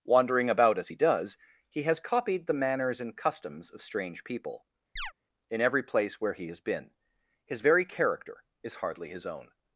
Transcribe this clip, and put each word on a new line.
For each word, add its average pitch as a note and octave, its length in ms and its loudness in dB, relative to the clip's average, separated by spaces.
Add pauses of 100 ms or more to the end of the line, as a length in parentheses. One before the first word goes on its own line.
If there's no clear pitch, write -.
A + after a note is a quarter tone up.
Wandering B2 460 4
about A2+ 300 6
as - 100 -8
he - 80 -10
does, G#2 420 2 (320)
he D3+ 140 -4
has D#3+ 160 2
copied F#3+ 480 -2
the D#3+ 60 0
manners C3+ 480 0
and A#2 160 -8
customs E2+ 520 -4
of - 120 -16
strange F#2 420 -6
people, - 420 -8 (840)
in A2+ 120 -2
every B2+ 220 2
place G#2 360 0
where G#2 140 -2
he F2 140 -8
has F2 120 -10
been; E2 300 -4 (560)
his A#2 160 -6
very E3+ 240 4
character - 580 -4 (200)
is A#2 120 -8
hardly E2+ 340 -6
his F2+ 160 -10
own. D2+ 260 -10 (240)